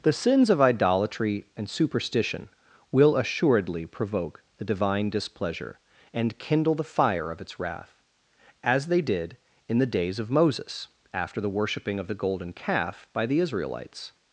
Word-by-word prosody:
The 155 - +5
sins 255 - +5
of 205 - +5
idolatry 105 -3 +3
and 105 -3 -7
superstition 155 +7 -1 0.4
will 145 +3 +7
assuredly 95 - +2
provoke - - -5 0.2
the - - -8
Divine 100 +1 0
displeasure, 105 -1 -5 0.4
and 115 -1 -2
kindle 155 +3 +2
the 160 0 -3
fire 160 -1 +1
of - - -11
its - - -13
wrath, - - -7 0.7
as 130 +5 +2
they 175 0 +3
did 85 - -3 0.3
in 115 +2 +1
the 130 -2 +1
days 90 +2 -1
of 115 0 -5
Moses, 150 -3 +2 0.3
after - - -4
the 105 - -1
worshipping 100 0 -2
of 95 - -7
the 105 - -4
Golden 95 -2 -4
Calf - - -3
by 110 - -1
the 140 +7 +2
Israelites. 180 - -5
115 Hz, 155 wpm, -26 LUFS, 100-150 Hz, 0.7 s, will